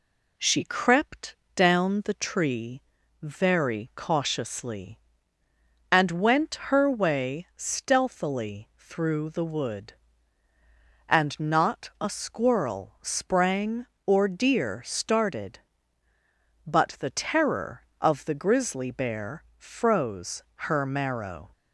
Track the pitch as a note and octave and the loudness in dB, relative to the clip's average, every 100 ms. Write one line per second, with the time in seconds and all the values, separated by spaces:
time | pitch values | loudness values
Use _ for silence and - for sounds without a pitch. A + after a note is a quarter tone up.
0 | _ _ _ _ - - - - - C4 | _ _ _ _ -2 0 -2 0 4 4
1 | - - - _ _ - F3+ F3+ F#3+ G3+ | 2 -12 -18 _ _ 4 6 6 2 0
2 | G#3 G3+ - - D3+ A#2+ A#2 B2+ _ _ | -4 -6 -4 0 0 -2 -6 -12 _ _
3 | _ _ D3+ - F#3 F3+ C#3 G#2+ A2+ - | _ _ -12 0 2 4 2 -2 -6 -12
4 | - D#3 C3 - A#2 - B2 G#2 F2+ G#2+ | 0 0 0 -4 -6 -8 -8 -8 -10 -18
5 | _ _ _ _ _ _ _ _ _ F#3 | _ _ _ _ _ _ _ _ _ 6
6 | F#3 E3+ G#3+ C#4 D#4+ - - C#4 C#4+ A#3+ | 6 4 4 4 2 -8 0 4 4 2
7 | F3+ C#3 B2+ C#3+ - - - - - C4 | 0 2 -2 -6 -10 -12 -8 -8 2 2
8 | C4 - D#3+ C3 G#2+ G2+ - _ - - | 2 -4 -4 -2 -4 -8 -16 _ -16 -4
9 | D#3+ D3+ D#3 E3 E3 D#3 B2+ G#2 G#2+ _ | -2 -2 -4 -4 -4 -4 -4 -6 -10 _
10 | _ _ _ _ _ _ _ _ _ _ | _ _ _ _ _ _ _ _ _ _
11 | - D#3+ D3 - D3+ D#3+ F3+ - - _ | 2 2 2 -4 0 2 2 -2 -16 _
12 | G#3 - - - A#3+ A3+ C3+ G2 - _ | -8 -6 -10 0 2 2 -2 -6 -10 _
13 | - - - F3+ F3+ F#3+ G#3+ A#3 A#3+ _ | -8 -8 0 2 2 0 -2 -6 -10 _
14 | - G3 G3+ F3+ B3+ B3 A#2+ G2+ - - | 2 2 2 0 2 2 -2 -6 -8 -8
15 | - A3 G#3+ A#2+ G2 - _ _ _ _ | 0 0 0 -4 -10 -14 _ _ _ _
16 | _ _ _ _ _ _ - D#3+ - - | _ _ _ _ _ _ 0 2 2 -2
17 | C#3 - - D#4 D4 A2+ D#2+ - _ _ | -8 -6 -2 0 2 0 -4 -12 _ _
18 | D#3+ D3 - C#3+ F3+ C4 A#3+ C3 B2+ B2 | 2 2 -4 -4 2 0 0 -6 -8 -4
19 | B2+ A2 G#2 D3+ _ _ - - A#3 G3+ | -4 -4 -8 -12 _ _ -20 -2 2 2
20 | B2 F#2+ F2 - _ _ - D3+ C3+ C#3 | 0 -6 -10 -12 _ _ -2 -2 0 -2
21 | C3+ A#2+ G2+ E2 F2+ _ _ | -2 -4 -6 -10 -14 _ _